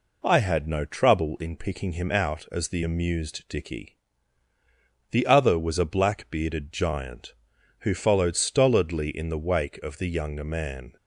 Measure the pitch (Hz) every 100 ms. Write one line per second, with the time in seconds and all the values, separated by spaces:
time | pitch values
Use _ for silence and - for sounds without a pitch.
0 | _ _ - 170 98 82 76 78 73 -
1 | 127 101 78 - 82 80 - - 95 82
2 | 90 101 82 76 - 87 82 87 82 85
3 | 87 85 78 - _ 73 - 58 - _
4 | _ _ _ _ _ _ _ _ _ _
5 | _ 120 123 139 123 85 82 82 82 95
6 | 95 107 - 80 80 80 73 - 85 73
7 | 65 62 - _ _ _ _ _ 110 92
8 | 110 98 87 - - - 131 113 82 82
9 | 76 - 82 78 82 85 73 - 73 73
10 | 92 82 76 76 73 82 76 65 62 _